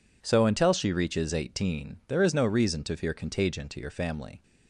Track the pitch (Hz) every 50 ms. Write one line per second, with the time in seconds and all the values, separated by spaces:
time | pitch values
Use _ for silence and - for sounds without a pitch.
0 | _ _ _ _ - - 120 113 113 110 104 - 165 180 185 - - 104 87 87
1 | 87 85 - 82 80 76 82 80 69 62 _ - 98 92 80 73 71 73 85 -
2 | _ - 131 165 196 180 147 147 127 107 101 120 117 98 87 76 71 - 82 -
3 | - 80 78 - - 78 - - 98 92 - - 71 71 - 71 62 73 - -
4 | 87 85 80 76 64 50 - - _ _ _ _ _